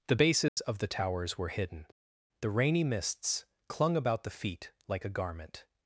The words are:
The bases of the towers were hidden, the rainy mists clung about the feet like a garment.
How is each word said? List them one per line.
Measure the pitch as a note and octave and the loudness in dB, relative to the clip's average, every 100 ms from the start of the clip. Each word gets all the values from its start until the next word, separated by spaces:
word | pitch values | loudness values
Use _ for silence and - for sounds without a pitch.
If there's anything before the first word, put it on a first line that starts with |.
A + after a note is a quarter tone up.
| - | 2
The | |
bases | A#2+ D#3 D#3 - - | 6 6 6 2 0
of | - G#2+ | -4 -2
the | G#2 | -2
towers | - F#2+ F#2 F2 - | 0 0 0 -4 -4
were | E2+ | -4
hidden, | - F#2 D#2+ D2+ _ _ _ _ _ | -2 -4 -6 -14 _ _ _ _ _
the | A2 | 0
rainy | G#2 C#3 E3+ | 2 4 4
mists | D#3 G#2+ - - - - - _ _ | 2 0 -2 -4 -4 -4 -8 _ _
clung | - D#3 | 0 2
about | E3 B2 A2+ | 2 2 0
the | G#2 | -4
feet | - G#2+ E2+ - _ - | -4 -4 -4 -12 _ -6
like | F#2+ | -4
a | G2+ | -2
garment. | G2 F2+ E2 E2 - - _ | -2 -4 -6 -12 -16 -20 _